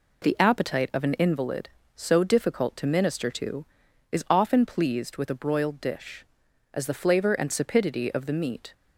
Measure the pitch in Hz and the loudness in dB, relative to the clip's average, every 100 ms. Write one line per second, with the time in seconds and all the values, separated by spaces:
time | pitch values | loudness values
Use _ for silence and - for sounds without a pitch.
0 | _ _ 156 - 196 240 - 131 131 135 | _ _ -2 4 4 4 -2 -2 -2 -2
1 | 143 143 175 143 127 - - _ _ - | -2 2 0 0 -4 -6 -10 _ _ -16
2 | - 165 185 233 175 - 123 - 139 165 | 2 2 4 2 2 -2 -4 -2 -2 0
3 | 185 - 120 - 120 139 151 _ _ _ | 0 -2 -6 -6 -8 -8 -12 _ _ _
4 | _ 165 - 175 214 254 233 - 151 120 | _ -6 2 2 4 4 4 2 0 0
5 | 117 - 139 131 147 151 151 147 131 - | -6 -6 -6 -4 -2 0 -2 -2 -6 -6
6 | - - _ _ _ _ _ - 139 139 | -12 -18 _ _ _ _ _ -8 -6 -2
7 | 180 180 202 214 143 - 147 233 190 123 | 2 4 4 2 0 -2 -2 0 -2 -4
8 | 120 131 139 156 151 113 - _ _ | -4 -4 -2 -4 -4 -6 -14 _ _